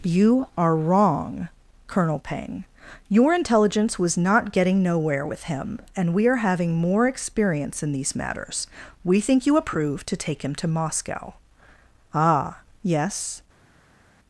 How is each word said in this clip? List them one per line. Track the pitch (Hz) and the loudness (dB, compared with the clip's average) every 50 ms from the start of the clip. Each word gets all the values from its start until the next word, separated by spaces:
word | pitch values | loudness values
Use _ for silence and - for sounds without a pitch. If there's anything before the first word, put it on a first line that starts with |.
| - | -2
"You | 180 165 185 208 220 247 262 269 - _ | 0 2 4 6 6 4 2 0 -4 _
are | - 170 165 160 | 0 2 2 2
wrong | 160 156 160 180 196 214 185 143 - - - - - 180 - - _ _ _ _ - _ | 2 2 2 4 4 4 4 2 0 -4 -6 -8 -10 -10 -12 -12 _ _ _ _ -20 _
Colonel | - - 202 175 160 151 | -4 0 0 0 0 -2
Peng. | 143 - - 147 131 - - - 185 190 _ _ - - - - - _ | -4 -6 -8 -10 -8 -8 -10 -12 -12 -12 _ _ -20 -20 -20 -20 -20 _
Your | _ 190 220 254 302 349 | _ 4 4 6 6 4
intelligence | 359 330 - 233 214 214 196 - 214 214 226 - - | 2 2 2 4 4 4 4 2 0 -2 -2 0 -2
was | 180 170 - | -2 0 0
not | 180 175 185 208 240 240 208 | 0 2 2 2 2 2 2
getting | - 185 180 180 185 196 | 0 2 2 4 2 2
nowhere | 185 175 170 165 156 156 143 139 147 | 2 2 0 0 0 -2 -2 -2 -4
with | - - - - | -6 -10 -10 -8
him | - 160 131 - - - - - - - | -8 -6 -6 -6 -8 -10 -12 -14 -10 -6
and | 202 185 170 170 | -2 -2 0 2
we | 202 220 | 2 4
are | 240 262 | 2 2
having | 247 220 190 180 170 180 170 165 | 2 0 0 0 0 0 -2 0
more | 165 170 175 190 214 240 | 0 0 2 2 2 2
experience | 254 254 - - - - 220 208 196 160 147 139 - - - 165 | 2 0 -4 -10 -6 -2 0 0 0 0 -2 -4 -6 -6 -6 -4
in | 151 | -4
these | 143 135 135 - - | -4 -2 -4 -4 -6
matters. | - 135 - - - - - - - - - - - - - - _ - | -6 -6 -6 -8 -10 -10 -10 -10 -10 -10 -10 -14 -20 -20 -20 -20 _ 0
We | 175 185 208 | 2 2 2
think | 208 - 262 262 - | 4 2 2 2 4
you | 285 294 | 4 2
approve | 311 311 - - 160 151 147 139 165 - | 2 0 0 -4 -2 -2 -2 -4 -6 -6
to | - 196 | -8 -8
take | 170 - - 147 - - | -6 -4 -6 -6 -6 -6
him | 135 147 | -8 -6
to | - - | -4 -4
Moscow." | 165 160 160 160 156 - - - - - - - - - - _ _ _ _ - - - _ _ _ _ _ _ _ - | -2 -2 -2 -4 -4 -4 -6 -6 -6 -10 -10 -10 -14 -18 -20 _ _ _ _ -20 -20 -20 _ _ _ _ _ _ _ -2
"Ah. | 151 156 170 160 139 - 165 165 - _ _ - _ | 2 4 4 4 2 0 -4 -10 -16 _ _ -20 _
Yes? | - 185 165 147 147 196 - - - - - - _ _ _ _ _ _ _ _ _ _ _ _ _ _ _ _ _ | -2 0 0 0 0 -2 -4 -8 -10 -10 -12 -14 _ _ _ _ _ _ _ _ _ _ _ _ _ _ _ _ _